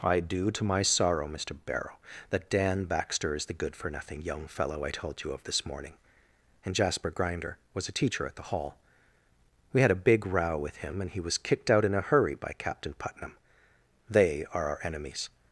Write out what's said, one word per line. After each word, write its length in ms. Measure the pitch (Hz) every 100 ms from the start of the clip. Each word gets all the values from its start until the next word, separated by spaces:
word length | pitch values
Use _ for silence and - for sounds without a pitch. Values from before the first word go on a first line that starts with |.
"I 160 | 92 90
do 300 | 82 92 101
to 140 | 107
my 180 | 107 95
sorrow, 460 | 98 - 90 82 73
Mister 260 | 76 -
Barrow. 460 | 71 - 64 - - - - -
That 180 | 95 -
Dan 360 | 98 95 95
Baxter 500 | 92 82 - - 80
is 100 | 76
the 80 | -
good 220 | - 78
for 160 | - 78
nothing 320 | 71 - 71
young 240 | 82 76 78
fellow 360 | - 71 76
I 60 | 71
told 340 | - 80 71
you 80 | 76
of 100 | 65
this 220 | - -
morning, 300 | 82 71 71 - _ _ _ _ _ _
and 80 | -
Jasper 380 | 92 95 - 92
Grinder 460 | 90 90 87 85 - _
was 140 | 98 -
a 40 |
teacher 320 | - 135 -
at 120 | 67 -
the 100 | -
Hall. 300 | 92 71 - _ _ _ _ _ _ _ _ _
We 80 | 131
had 100 | 135
a 160 | 92 104
big 180 | 113
row 320 | 101 92 85 78
with 200 | 73 -
him 240 | 73 90
and 100 | 92
he 80 | 98
was 180 | 85 -
kicked 320 | - - -
out 140 | 107
in 120 | 104
a 60 | 98
hurry 360 | - 147 90 69
by 160 | - -
Captain 340 | - - 80
Putnam. 440 | - - - - - _ _ _ _ _ _ -
They 380 | 104 90 73 -
are 140 | 87 76
our 120 | 76
enemies." 480 | 85 78 71 - - _ _